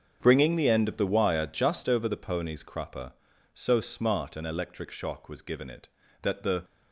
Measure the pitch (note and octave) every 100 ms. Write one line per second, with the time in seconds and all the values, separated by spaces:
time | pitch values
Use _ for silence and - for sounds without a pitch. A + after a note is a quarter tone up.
0 | _ _ A#2+ C3+ D3+ E3+ C#3+ A2 G#2+ -
1 | G2 G#2+ G#2 E2 D#2+ - C3+ F3 - A#2+
2 | A2+ G2+ - F2+ E2 D#2 - E2 D2 C#2
3 | B1+ _ _ _ _ - - A#2+ - -
4 | A2+ F#2+ C#2+ D#2+ D#2+ E2 F2 - E2+ -
5 | E2+ C#2+ - D2 - D#2 C#2 A#1+ - _
6 | _ _ G2+ F#2+ G2+ F2+ E2+ _ _